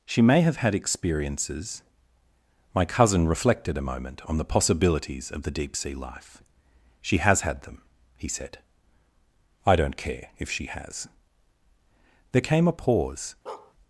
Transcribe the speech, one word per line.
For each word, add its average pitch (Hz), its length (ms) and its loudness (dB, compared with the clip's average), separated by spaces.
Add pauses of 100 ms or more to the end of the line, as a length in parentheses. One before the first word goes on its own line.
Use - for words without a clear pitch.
"She - 160 2
may 131 200 8
have 165 160 2
had 104 180 0
experiences?" 76 1080 -4 (880)
My 92 120 2
cousin 98 420 4
reflected 82 500 0
a 69 100 -6
moment 65 400 -10
on 80 120 -2
the 78 120 -4
possibilities 80 800 0
of 78 120 -10
the 80 80 -6
deep 73 260 -8
sea 71 180 -8
life. - 480 -14 (600)
"She - 160 -2
has 98 240 4
had 69 200 -6
them," - 220 -18 (320)
he 78 120 -12
said. - 320 -12 (1040)
"I 95 100 8
don't 71 220 0
care, 60 400 -10
if - 120 -8
she - 160 -6
has." - 420 -14 (1200)
There 127 120 4
came 165 260 4
a 165 40 4
pause. 73 600 -2 (560)